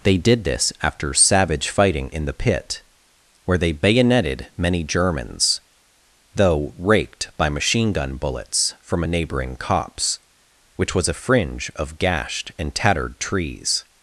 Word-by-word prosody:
They 95 -2 +4
did 115 +6 +3
this 80 - +1
after - - -3
savage 90 -8 +6
fighting 90 -10 +1
in 80 -2 -6
the 70 - -5
pit, - - -3 0.6
where 90 -1 +2
they 85 -2 0
bayoneted 110 - +3
many 85 -1 0
Germans, 85 -3 +1 0.7
though 80 -8 +2
raked 100 +1 +1
by 75 - +2
machine 105 +9 +1
gun 70 -5 -4
bullets 60 -1 -1
from 85 - -3
a - - -1
neighboring 70 -6 -4
copse, - - -1 0.6
which - - -2
was - - +2
a - - 0
fringe 60 0 -1
of 75 +1 -8
gashed 90 -3 -2
and 75 -2 -6
tattered - - 0
trees. 80 -11 -2
85 Hz, 140 wpm, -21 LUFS, 70-95 Hz, 0.7 s, savage